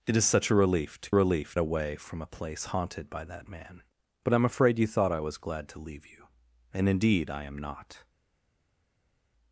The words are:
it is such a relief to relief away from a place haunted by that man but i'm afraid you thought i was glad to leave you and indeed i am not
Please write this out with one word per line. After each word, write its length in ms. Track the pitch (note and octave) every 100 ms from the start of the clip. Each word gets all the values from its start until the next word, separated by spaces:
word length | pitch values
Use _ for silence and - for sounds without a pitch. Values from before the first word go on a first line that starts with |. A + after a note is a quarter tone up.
| -
it 100 | A2+
is 80 |
such 240 | G#2+ G#2 -
a 60 |
relief 440 | G#2 F#2+ F2+ D2 -
to 120 | -
relief 440 | G2+ F#2 E2+ C#2+ F2
away 380 | D#2+ D#2+ D2+ D2+
from 260 | - E2
a 100 | E2
place 340 | - D#2+ D#2 -
haunted 440 | F#2+ F2 - D2+
by 140 | E2
that 240 | D#2+ F2 G#2
man 340 | E2+ D#2+ F2 _ _ _ _
but 100 | -
i'm 120 | A#2
afraid 340 | B2 - B2+ A2+
you 80 | A2
thought 240 | A2+ F#2+
i 80 | E2
was 180 | D#2 -
glad 320 | E2 D#2+ D2
to 100 | -
leave 260 | D#2 D2 -
you 220 | - - _ _ _ _
and 160 | F#2+ G2
indeed 400 | F#2+ A2 F#2+ D2
i 140 | C#2+
am 160 | C#2+ C#2+
not 460 | C#2+ C#2+ - - _ _ _ _ _ _ _ _ _ _ _ _ _ _ _